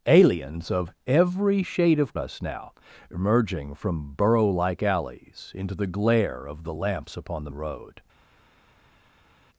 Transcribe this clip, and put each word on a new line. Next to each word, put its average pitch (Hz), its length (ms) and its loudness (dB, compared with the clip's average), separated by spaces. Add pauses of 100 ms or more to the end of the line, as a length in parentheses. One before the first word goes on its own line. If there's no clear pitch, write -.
Aliens 90 640 4
of 90 200 -2 (140)
every 185 560 2
shade 170 380 2
of 143 180 -2
us - 240 -8
now, 110 320 -8 (380)
emerging 92 640 0
from 78 380 -4
burrow 107 340 4
like 90 340 0
alleys 87 720 -4
into 95 220 -4
the 101 120 -2
glare 98 600 0
of 78 160 -12
the 80 100 -6
lamps 85 460 -4
upon 78 260 -6
the 71 80 -10
road. 69 520 -10 (1600)